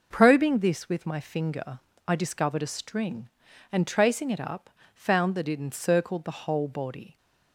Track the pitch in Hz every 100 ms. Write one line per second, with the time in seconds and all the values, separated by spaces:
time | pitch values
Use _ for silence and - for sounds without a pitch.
0 | _ - 233 269 302 254 185 156 - 175
1 | 165 156 - 165 160 147 - 127 _ _
2 | - 170 175 - 151 147 147 - - 214
3 | 208 117 123 _ _ - _ 196 170 -
4 | 220 233 285 208 - 180 - _ _ _
5 | - 185 180 185 151 151 143 - - 175
6 | 170 180 160 - - 156 147 139 131 135
7 | - _ _ _ _